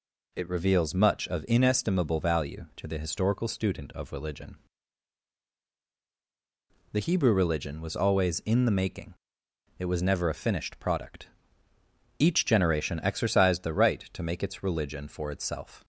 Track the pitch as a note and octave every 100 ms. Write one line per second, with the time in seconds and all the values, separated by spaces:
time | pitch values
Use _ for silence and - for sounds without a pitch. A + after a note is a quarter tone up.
0 | _ _ _ - E2+ F2+ F#2 F#2 D#2 F#2
1 | G#2 - - E2+ - A#2 B2+ B2+ - F#2
2 | D#2+ D#2+ E2 E2+ D2 D2+ D#2 - D#2 D#2+
3 | D#2 - F#2+ G2+ A2+ - A2 E2+ C#2+ -
4 | D2 C#2+ D2+ D2 - C#2+ _ _ _ _
5 | _ _ _ _ _ _ _ _ _ _
6 | _ _ _ _ _ _ _ _ _ G#2+
7 | C3 F3+ C3+ F#2+ F2 D#2+ D2 D#2 D#2+ -
8 | G2 G2 F#2 E2 - A#2 B2 G2 F#2 -
9 | F#2 - _ _ _ _ _ _ F2+ F2+
10 | F2+ F#2+ E2+ D#2+ A#2 F2+ - - - E2
11 | - - - _ _ _ _ _ _ _
12 | _ _ E3 E3+ - G#2+ F2 D#2 - E2
13 | G2 - A2+ A2 F#2 F2 E2 D#2+ A2 D#2+
14 | - - E2 F2 F#2+ - G2 E2 D2 C#2+
15 | D2 - D2 C#2+ - C#2 - -